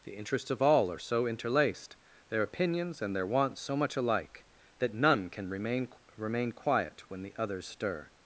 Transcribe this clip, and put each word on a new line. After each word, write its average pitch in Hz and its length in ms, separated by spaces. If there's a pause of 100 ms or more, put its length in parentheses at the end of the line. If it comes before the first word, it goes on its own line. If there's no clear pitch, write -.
The 98 120
interests 107 340
of 131 140
all 135 280
are 80 80
so 120 280
interlaced, 117 680 (340)
their 110 120
opinions 175 600
and 101 140
their 92 120
wants 131 340
so 139 140
much 143 200
alike, 117 500 (340)
that 113 160
none 117 340
can 98 180
remain 113 420 (280)
remain 113 340
quiet 113 580
when 92 120
the 98 160
others 101 300
stir. 85 440 (140)